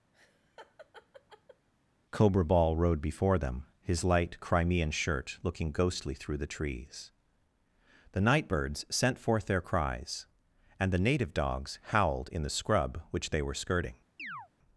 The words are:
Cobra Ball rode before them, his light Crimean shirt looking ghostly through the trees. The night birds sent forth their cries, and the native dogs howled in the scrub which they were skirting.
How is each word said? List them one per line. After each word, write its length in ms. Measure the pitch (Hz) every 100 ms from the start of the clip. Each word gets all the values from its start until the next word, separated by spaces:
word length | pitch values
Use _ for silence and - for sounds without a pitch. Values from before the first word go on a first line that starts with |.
| _ _ _ _ _ - - - - - _ 539 _ 427 _ - _ _ _ _ _
Cobra 320 | - 107 95
Ball 320 | 80 90 82
rode 280 | 80 85 80
before 340 | 78 - 95 92
them, 300 | 69 62 - _
his 200 | - 85
light 380 | 92 87 85 -
Crimean 500 | - 87 85 90 78
shirt 460 | - - 69 - -
looking 280 | 90 - 80
ghostly 440 | 73 90 - 73
through 240 | 65 - 73
the 80 | 73
trees. 640 | - 76 62 60 - - _ _ _ _ _ _ _ _ _ -
The 80 | 98
night 280 | 107 151 -
birds 400 | 87 69 73 -
sent 300 | - 123 -
forth 300 | - 110 -
their 160 | 92
cries, 640 | - 92 71 60 69 - - _ _ _ _ _
and 140 | 95
the 60 | 90
native 340 | 104 143 85
dogs 460 | - 69 65 69 -
howled 440 | - 110 90 65 65
in 140 | 85
the 80 | 73
scrub 500 | - - 104 67 73 -
which 220 | 87 -
they 100 | 78
were 140 | 69
skirting. 400 | 69 - 90 67 - _ - 1077 1077 740 _ _